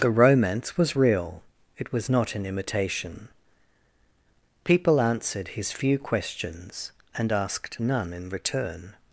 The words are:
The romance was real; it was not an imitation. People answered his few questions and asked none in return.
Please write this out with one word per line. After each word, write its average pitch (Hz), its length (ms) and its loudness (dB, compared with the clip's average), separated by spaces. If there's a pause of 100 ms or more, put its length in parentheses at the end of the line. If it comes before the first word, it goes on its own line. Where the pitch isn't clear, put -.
The 127 80 4
romance 117 680 4
was 160 180 2
real; 95 480 2 (340)
it - 140 -8
was 117 180 -4
not 123 280 2
an 101 100 -4
imitation. 95 880 -4 (1300)
People 175 380 4
answered 113 480 -2
his - 240 -6
few 135 260 0
questions - 960 -6 (220)
and 113 180 -2
asked - 480 -4
none 117 340 -2
in 90 160 -10
return. 92 680 -6 (180)